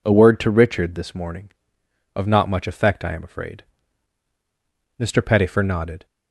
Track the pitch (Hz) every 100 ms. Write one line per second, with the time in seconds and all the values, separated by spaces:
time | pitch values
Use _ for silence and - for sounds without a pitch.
0 | 107 104 113 110 113 107 117 - 87 87
1 | - 92 85 87 101 _ _ _ _ _
2 | _ - 98 104 98 92 - - 107 -
3 | 85 87 85 - - - _ _ _ _
4 | _ _ _ _ _ _ _ _ _ _
5 | 120 - - 110 92 - 98 90 80 80
6 | _ _ _